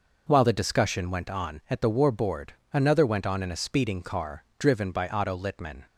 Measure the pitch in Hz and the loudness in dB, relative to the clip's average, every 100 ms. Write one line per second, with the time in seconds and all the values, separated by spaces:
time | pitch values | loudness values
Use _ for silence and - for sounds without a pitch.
0 | _ _ - 143 117 101 95 - 107 - | _ _ 4 6 6 2 0 2 0 0
1 | 90 92 87 98 82 78 _ 131 117 110 | -4 -4 -6 -6 -6 -8 _ -2 0 2
2 | 147 110 107 78 71 - _ 147 139 151 | 2 2 -2 -2 -8 -18 _ 0 4 4
3 | 135 104 98 95 92 85 - 139 110 92 | 4 2 0 -2 -4 -6 -2 0 0 -4
4 | - 92 76 69 _ _ 143 113 98 87 | -4 -6 -6 -10 _ _ 2 2 0 -2
5 | 90 104 95 92 98 - 80 67 - | -2 -2 -2 -2 -6 -6 -12 -12 -18